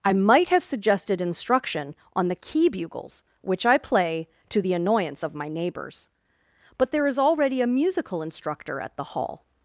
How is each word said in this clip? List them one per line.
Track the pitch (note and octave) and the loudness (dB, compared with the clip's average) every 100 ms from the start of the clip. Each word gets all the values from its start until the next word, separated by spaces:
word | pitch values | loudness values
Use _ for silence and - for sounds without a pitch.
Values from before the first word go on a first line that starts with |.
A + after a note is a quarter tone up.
I | G3 | 2
might | F#3+ G3 C4+ F4+ | 2 6 6 6
have | F4+ | 2
suggested | - B3 G#3+ G3 - F#3 | 0 -2 2 0 0 -2
instruction | F3 E3+ - B3+ - D#3+ C#3+ - _ | -2 -4 0 0 0 -6 -8 -14 _
on | - F#3 | -2 -2
the | |
key | F3+ - D#4 E4 | -2 -4 0 2
bugles, | F#3+ E3 - - - _ _ | 0 -8 -10 -12 -18 _ _
which | - F#3 | -4 0
I | A#3 C4+ | 4 2
play | - G#3+ E3+ D#3+ D#3+ _ _ | 2 0 2 -2 -8 _ _
to | G#3+ | 0
the | F#3 | 0
annoyance | F3 F3+ A3+ D#3+ C#3 | 0 2 2 0 -6
of | D#3 | -8
my | D3 D3+ | -6 -8
neighbors; | D#3+ E3+ - - - - _ _ _ _ _ _ - | -4 -6 -6 -14 -16 -20 _ _ _ _ _ _ -4
but | B3+ | -2
there | D4+ C#4+ | 2 0
is | C4 | 2
already | C#4 D#4+ C#4 C4 | 2 2 0 2
a | A#3+ | 0
musical | B3+ E4+ F#4 - E3+ | 2 2 0 -4 -6
instructor | D#3+ - D3+ D3+ - C#3 | -6 -6 -8 -8 -8 -8
at | - - | -8 -10
the | |
Hall. | C#3 - - - _ _ | -8 -6 -6 -10 _ _